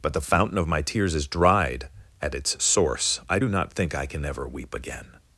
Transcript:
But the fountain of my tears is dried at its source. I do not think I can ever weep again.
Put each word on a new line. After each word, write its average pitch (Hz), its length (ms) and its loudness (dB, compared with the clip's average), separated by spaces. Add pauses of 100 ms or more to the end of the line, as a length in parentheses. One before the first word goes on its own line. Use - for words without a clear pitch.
But 76 120 -2
the - 80 -2
fountain 92 360 2
of 85 100 0
my 78 140 0
tears 92 320 0
is 73 140 0
dried 85 600 2 (320)
at 73 120 -4
its - 300 -4
source. - 680 2
I 95 100 2
do 123 120 2
not 95 240 -2
think 90 220 0
I 71 120 -4
can 73 180 -6
ever 67 220 -6
weep 62 280 -10
again. - 440 -12 (180)